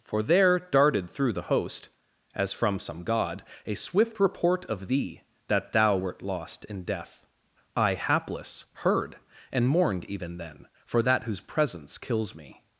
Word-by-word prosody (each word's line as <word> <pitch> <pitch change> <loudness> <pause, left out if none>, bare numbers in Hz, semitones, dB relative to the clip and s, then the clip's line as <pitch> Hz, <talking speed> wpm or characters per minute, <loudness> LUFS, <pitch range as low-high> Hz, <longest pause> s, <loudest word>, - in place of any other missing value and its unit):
For 110 -2 -2
there 180 - +6
darted 140 - +3
through 135 +1 0
the - - -5
host, - - -1 0.4
As 100 0 0
from 100 -5 0
some 85 0 -5
God, 115 +4 -1 0.2
a 105 - -3
swift 220 - +1
report 180 -2 +2
of 100 -3 -6
thee 135 +2 -1 0.3
That - - 0
thou 110 -3 +5
wert 95 -1 -4
lost 95 -4 -5
in 100 -3 -8
death. - - -7 0.5
I, - - +3
hapless, - - -1
heard, - - 0 0.3
And 125 -2 +2
mourned 140 - +2
even 90 -4 -7
then 80 -4 -12 0.2
for 120 - +2
that 125 -1 +3
whose 110 -5 -4
presence 90 - -1
kills 110 -7 -3
me. 75 -3 -19
110 Hz, 160 wpm, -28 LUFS, 95-140 Hz, 0.5 s, there